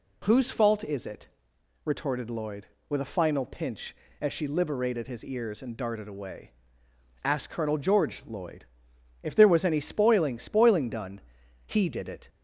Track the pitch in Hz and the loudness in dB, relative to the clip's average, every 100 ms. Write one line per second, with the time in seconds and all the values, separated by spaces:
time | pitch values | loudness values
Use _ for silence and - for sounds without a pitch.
0 | _ _ - 247 247 - 208 214 147 139 | _ _ 4 4 4 4 4 4 -2 -4
1 | 110 104 - _ _ _ _ _ - 143 | -6 -12 -16 _ _ _ _ _ -4 -2
2 | 147 123 117 113 107 104 - _ _ 143 | -2 -4 -4 -6 -6 -8 -14 _ _ -4
3 | 135 - 160 147 127 - 151 110 - - | -2 0 2 0 -4 -6 -6 -6 -12 -16
4 | _ _ 147 - 143 156 160 131 127 120 | _ _ -4 -2 -2 0 -2 0 -2 -4
5 | 113 120 135 127 113 107 131 117 120 113 | -6 -10 -8 -6 -6 -6 -10 -6 -4 -4
6 | 104 101 98 87 85 _ _ _ _ _ | -8 -8 -8 -10 -16 _ _ _ _ _
7 | _ _ 135 147 - - 151 147 143 208 | _ _ -2 -2 -4 -2 0 0 2 4
8 | 143 - 120 107 90 - - _ _ _ | 2 -4 -10 -10 -10 -14 -20 _ _ _
9 | _ _ 156 180 214 165 185 156 - - | _ _ -2 6 8 8 4 0 -2 2
10 | 214 214 151 117 - 214 240 190 123 113 | 4 4 2 -4 -2 4 6 4 0 -4
11 | 95 98 - _ - _ - 214 180 117 | -8 -12 -20 _ -20 _ -2 0 0 -2
12 | 92 87 - _ | -8 -12 -14 _